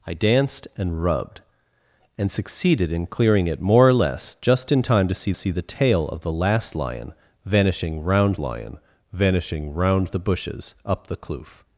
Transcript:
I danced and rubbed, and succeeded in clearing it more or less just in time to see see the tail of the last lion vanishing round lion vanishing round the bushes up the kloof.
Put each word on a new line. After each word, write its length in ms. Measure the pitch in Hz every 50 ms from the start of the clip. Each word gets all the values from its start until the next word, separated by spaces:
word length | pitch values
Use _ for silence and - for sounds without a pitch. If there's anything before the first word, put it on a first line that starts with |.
| _
I 80 | 90
danced 560 | 85 80 - 107 117 131 139 135 - - - - _
and 260 | - 98 87 82 80
rubbed, 400 | 85 87 80 65 50 50 - - _ _ _ _ _ _ _ _ _ _ _ _ _ _ _ -
and 120 | 101 98
succeeded 640 | - - 101 - - - - 180 165 113 90 76
in 140 | 82 85 85
clearing 420 | - - - 117 110 107 101 87 85
it 120 | 78 64
more 280 | 78 95 107 123 127 131
or 60 | 127
less 420 | 123 90 71 64 - - - - _
just 300 | - - 127 127 - -
in 100 | 147 131
time 260 | 120 - 120 104 95 90
to 60 | 92
see 180 | - - 101
see 180 | 90 - - 98
the 120 | 85 87
tail 460 | 85 - - - 139 131 107 87 78
of 140 | - - 85
the 100 | - 85
last 440 | 80 82 90 98 107 113 110 - -
lion 380 | 80 69 62 62 58 58 - - _ _ _ _ _ _
vanishing 560 | 98 101 104 98 98 87 - - 82 80 78
round 340 | 76 90 95 101 101 101 95 82
lion 400 | 73 64 58 57 55 55 - - _ _ _ _ _ _ -
vanishing 580 | 90 98 95 92 90 - - 82 78 76 73
round 360 | 73 85 90 95 95 95 92
the 120 | 87 - 90
bushes 560 | 92 101 90 - - - - - - - - _ _
up 220 | 104 95 - _
the 100 | - 92
kloof. 460 | - - - 78 64 - - - _ _ _ _